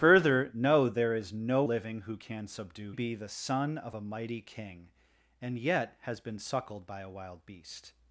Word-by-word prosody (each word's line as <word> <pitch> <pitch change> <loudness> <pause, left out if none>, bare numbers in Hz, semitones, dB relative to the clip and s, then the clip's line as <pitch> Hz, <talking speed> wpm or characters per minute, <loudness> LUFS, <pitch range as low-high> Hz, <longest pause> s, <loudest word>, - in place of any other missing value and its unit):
Further, 155 -6 +9
know 135 +2 +6
there 120 -1 +2
is 110 -4 -3
no 120 +5 +2
living 110 -3 -2
who 110 +1 -8
can 110 +1 -9
subdue 105 0 -11
be 115 +2 -4
the 105 -1 -10
son 140 +8 -1
of 120 -6 -10
a 110 - -8
mighty 115 +3 -7
king, 95 -5 -14 0.5
and 125 0 -5
yet 165 +9 +1
has 120 -3 -5
been 115 -2 -8
suckled 105 -4 -5
by 100 +1 -10
a 95 - -13
wild 95 -3 -14
beast.' 95 -6 -15
110 Hz, 185 wpm, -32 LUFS, 105-125 Hz, 0.5 s, Further